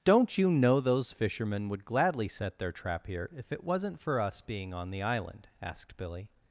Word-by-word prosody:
"Don't 220 +5 +7
you 190 -1 +5
know 135 -5 +6
those 130 -2 +2
fishermen 105 -1 -2
would 100 0 -6
gladly 125 - +2
set 95 -1 -5
their 90 -2 -4
trap 85 +1 -5
here 90 -3 -6
if 125 - -13
it 150 - -5
wasn't 185 +3 -2
for 150 -5 0
us 100 -1 -1
being 100 -4 -7
on 90 0 -7
the 95 +1 -5
island?" 110 -6 -3
asked - - -10
Billy. 90 +3 -10
105 Hz, 205 wpm, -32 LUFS, 95-135 Hz, -, Don't